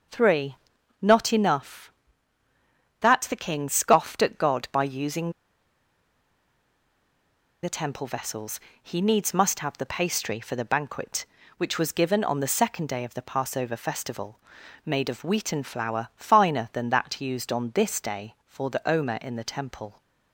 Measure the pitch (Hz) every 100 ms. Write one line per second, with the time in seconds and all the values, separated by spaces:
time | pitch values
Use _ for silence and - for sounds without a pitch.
0 | _ - 226 156 139 - _ _ _ _
1 | 196 220 - 220 196 143 - - - _
2 | _ _ _ _ _ _ _ _ _ _
3 | 226 254 - 240 - 151 143 - - 160
4 | - - 135 - 151 127 - 139 139 131
5 | 147 160 170 - _ _ _ _ _ _
6 | _ _ _ _ _ _ _ _ _ _
7 | _ _ _ _ _ _ 175 - 151 131
8 | 135 123 - 113 107 - - _ - 175
9 | 202 214 - 180 196 - 147 - 135 -
10 | 175 - - 110 - 123 117 143 147 -
11 | - - - _ - _ 175 - 160 -
12 | 170 208 - 143 135 - 233 - 151 127
13 | 120 - - 135 127 135 123 117 - -
14 | - 117 101 110 _ - - - - 139
15 | 135 120 156 214 - 156 135 123 113 113
16 | 120 _ - 220 185 139 110 135 120 127
17 | - - 135 127 - 120 120 147 214 -
18 | - 101 107 _ _ - 135 - - 160
19 | 139 110 127 117 110 - 131 - 107 -
20 | _ _ _